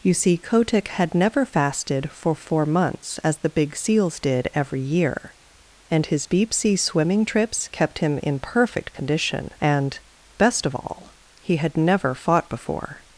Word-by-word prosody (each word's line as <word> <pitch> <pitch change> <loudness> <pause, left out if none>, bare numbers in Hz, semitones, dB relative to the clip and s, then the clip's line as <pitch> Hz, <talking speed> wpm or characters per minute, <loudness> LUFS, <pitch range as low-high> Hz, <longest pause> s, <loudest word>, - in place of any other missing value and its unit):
You 185 - +4
see, 175 0 +4
Kotick 230 +2 +2
had 175 -3 -1
never 215 +10 +3
fasted 140 - -1
for 165 +3 -2
four 155 0 -1
months 170 +2 -1
as 155 -1 0
the 160 +1 -1
big 150 -2 -1
seals 210 -7 +1
did 130 -3 0
every 135 -2 -2
year, 155 +1 -1 0.6
and 160 -1 +3
his 145 -3 -1
deep 190 +9 +1
sea 210 -3 +3
swimming 185 +3 +2
trips 220 0 0
kept 155 -2 -2
him 150 -5 0
in 145 -2 -2
perfect 240 - -1
condition, 150 +3 -2
and, 140 -2 +1 0.4
best 235 +4 +4
of - - -2
all, - - -10 0.3
he 180 -4 0
had 160 0 -3
never 160 -5 +2
fought 170 +4 +1
before. 115 - -8
160 Hz, 165 wpm, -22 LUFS, 145-190 Hz, 0.6 s, You